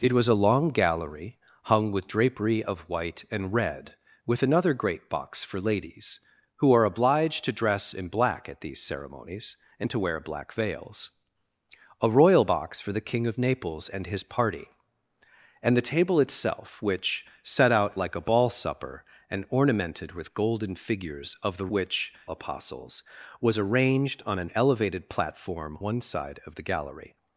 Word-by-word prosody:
It 125 Hz, 0 st, +4 dB
was 120 Hz, -1 st, +5 dB
a 120 Hz, -, +7 dB
long 110 Hz, +10 st, +4 dB
gallery 80 Hz, -, -1 dB, 0.3 s
hung 110 Hz, -2 st, +3 dB
with 95 Hz, -1 st, -3 dB
drapery 110 Hz, 0 st, +1 dB
of 90 Hz, -6 st, -7 dB
white 85 Hz, -1 st, -5 dB
and 95 Hz, -2 st, -4 dB
red, 120 Hz, -1 st, -2 dB, 0.3 s
with 120 Hz, +1 st, 0 dB
another 160 Hz, +5 st, +4 dB
great 125 Hz, -, -4 dB
box -, -, -4 dB
for 95 Hz, -, -7 dB
ladies 105 Hz, -2 st, -3 dB, 0.4 s
(who 135 Hz, -3 st, +6 dB
are 115 Hz, -2 st, +7 dB
obliged 150 Hz, -, +2 dB
to 130 Hz, -, 0 dB
dress 105 Hz, -4 st, +1 dB
in 95 Hz, -1 st, -8 dB
black -, -, 0 dB
at -, -, -14 dB
these -, -, -5 dB
ceremonies, 70 Hz, -1 st, -4 dB, 0.2 s
and -, -, -3 dB
to -, -, -1 dB
wear -, -, -1 dB
black -, -, -10 dB
veils), -, -, -4 dB, 0.9 s
a 115 Hz, -, +4 dB
royal 155 Hz, +10 st, +8 dB
box -, -, 0 dB
for 100 Hz, -, -4 dB
the 110 Hz, +1 st, -3 dB
King 120 Hz, +1 st, -2 dB
of 115 Hz, -, -4 dB
Naples 125 Hz, -11 st, -1 dB
and 95 Hz, -2 st, -7 dB
his 95 Hz, +1 st, -2 dB
party; -, -, -2 dB, 0.9 s
and 120 Hz, +2 st, +4 dB
the 120 Hz, 0 st, +2 dB
table 170 Hz, +1 st, +4 dB
itself, 135 Hz, -, -1 dB
which, -, -, -1 dB, 0.2 s
set 125 Hz, -1 st, +5 dB
out 105 Hz, -3 st, +2 dB
like 90 Hz, -2 st, -3 dB
a -, -, -6 dB
ball 120 Hz, +2 st, +4 dB
supper, 120 Hz, +1 st, -3 dB, 0.3 s
and 95 Hz, 0 st, -5 dB
ornamented 125 Hz, -, +1 dB
with -, -, -12 dB
golden 110 Hz, -3 st, -2 dB
figures 85 Hz, -10 st, -2 dB
of 100 Hz, -3 st, -2 dB
the 95 Hz, -, -5 dB
which 95 Hz, -2 st, -1 dB, 0.2 s
apostles, 65 Hz, 0 st, -7 dB, 0.4 s
was 115 Hz, -2 st, +3 dB
arranged 130 Hz, +6 st, +2 dB
on 105 Hz, -2 st, -2 dB
an 90 Hz, -2 st, -6 dB
elevated 110 Hz, -, +2 dB
platform 75 Hz, -4 st, -6 dB
one 105 Hz, +5 st, -3 dB
side 70 Hz, -11 st, -2 dB
of -, -, -16 dB
the -, -, -12 dB
gallery. -, -, -6 dB
110 Hz, 165 wpm, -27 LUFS, 95-125 Hz, 0.9 s, royal